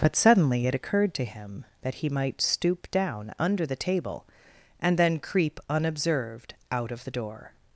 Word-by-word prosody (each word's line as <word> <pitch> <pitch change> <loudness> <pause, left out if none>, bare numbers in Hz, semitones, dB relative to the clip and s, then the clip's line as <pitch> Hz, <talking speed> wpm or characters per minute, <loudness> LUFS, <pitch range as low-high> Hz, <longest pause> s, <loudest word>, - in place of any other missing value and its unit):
But 155 - +3
suddenly 145 - +6
it 130 - +1
occurred 200 +7 +1
to 130 - -1
him 105 -2 -12 0.2
that 130 0 -4
he 155 - -3
might 135 -2 -2
stoop 175 0 +1
down 115 - -2
under 175 +1 +1
the 135 -2 -4
table, 185 +4 -3 0.6
and 175 0 +3
then 170 -2 +4
creep 160 0 -1
unobserved 150 -6 -2 0.2
out 120 -1 -2
of 120 +2 -9
the 135 - -8
door. 110 -4 -8
145 Hz, 170 wpm, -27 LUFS, 120-175 Hz, 0.6 s, suddenly